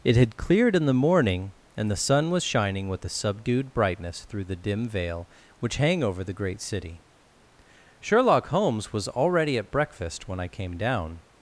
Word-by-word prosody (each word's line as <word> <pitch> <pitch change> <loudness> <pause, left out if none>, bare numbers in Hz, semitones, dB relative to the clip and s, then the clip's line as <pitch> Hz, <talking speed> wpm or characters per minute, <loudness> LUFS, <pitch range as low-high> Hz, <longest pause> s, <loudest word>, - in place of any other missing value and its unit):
It 120 - +5
had 120 -3 +5
cleared 225 +5 +4
in 160 -5 +3
the 135 - +4
morning, 125 - +3 0.2
and 105 0 -2
the - - -1
sun 140 - +3
was 180 -1 +1
shining 100 -7 0
with 95 -1 -6
a 95 - -7
subdued 120 +7 -2
brightness 85 -6 -2
through 100 -4 -7
the 95 +1 -6
dim 105 +6 -4
veil 85 -5 -5 0.3
which 120 - -3
hang 160 +5 +3
over 95 -1 -2
the 100 - -8
great 95 +1 -6
city. 90 -5 -7 1.0
Sherlock 225 +2 +4
Holmes 150 - 0
was 105 -3 -3
already 160 -6 +2
at 105 - -6
breakfast 145 - -3
when 95 -1 -7
I 90 - -5
came 90 -2 -9
down. 90 -8 -3
105 Hz, 185 wpm, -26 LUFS, 95-140 Hz, 1.0 s, It